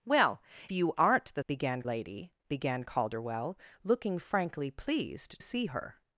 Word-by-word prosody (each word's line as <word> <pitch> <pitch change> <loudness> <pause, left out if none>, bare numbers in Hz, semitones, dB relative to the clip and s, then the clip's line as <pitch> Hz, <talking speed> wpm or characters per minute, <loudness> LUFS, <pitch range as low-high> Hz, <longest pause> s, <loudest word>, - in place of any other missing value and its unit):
"Well, 295 +1 +6 0.3
you 175 -4 +2
aren't 255 +4 +6
the 140 - -2
began 130 -3 -1
lady," 115 - -6 0.2
began 130 -3 -1
Calderwell, 115 - -2 0.3
looking 215 -4 +2
frankly 170 -7 -1
pleased 290 - -3
see 245 -3 +1
her. - - -8
150 Hz, 125 wpm, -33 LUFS, 125-200 Hz, 0.3 s, Well